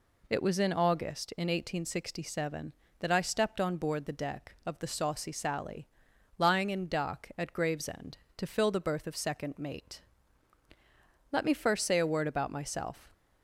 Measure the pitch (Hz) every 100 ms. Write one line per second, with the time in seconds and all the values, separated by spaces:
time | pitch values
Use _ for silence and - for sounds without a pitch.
0 | _ _ - - 196 185 196 170 175 170
1 | - 147 - - 175 170 - 180 165 175
2 | - - 156 - 147 156 156 - _ _
3 | 165 180 180 - 220 - 185 175 151 151
4 | 143 143 143 143 - - - 151 160 -
5 | 151 151 - 156 151 143 - - - _
6 | _ _ _ - 175 185 196 190 180 160
7 | 139 - - - 170 - 165 156 - -
8 | - - _ - 185 - 214 196 165 151
9 | - - 160 147 143 139 143 80 _ -
10 | _ _ _ _ _ _ _ - _ _
11 | _ _ _ - - 285 226 208 - 175
12 | 165 156 151 143 139 - 143 - - -
13 | - _ _ _